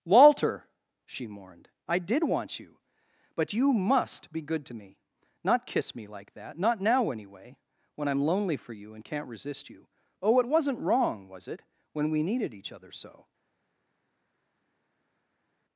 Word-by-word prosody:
"Walter!" 265 - +7 0.3
she 125 - -9
mourned, 95 -4 -17 0.2
"I 170 +1 +2
did 225 - 0
want - - -1
you. - - -20 0.6
But - - -1
you 265 +6 +3
must 225 -3 0
be 160 0 -5
good 155 0 -4
to 120 - -11
me 100 -3 -17 0.4
not - - +2
kiss - - -3
me 110 -3 -10
like 105 -1 -15
that - - -13
not 215 +5 +1
now, 235 +4 +3
anyway, 105 +2 -12 0.4
when 145 -1 -3
I'm 140 0 +1
lonely 170 0 +1
for 115 - -13
you 105 +1 -15
and 110 0 -15
can't 150 +3 -6
resist 135 +4 -9
you... - - -21 0.3
Oh, 225 +5 +5
it 250 - +6
wasn't 285 -1 +1
wrong, 110 - 0
was 95 -1 -16
it, - - -9 0.3
when 150 +1 -1
we 155 0 +1
needed 210 - -2
each 100 - -11
other - - -19
so? - - -15
155 Hz, 165 wpm, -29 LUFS, -, 0.6 s, Walter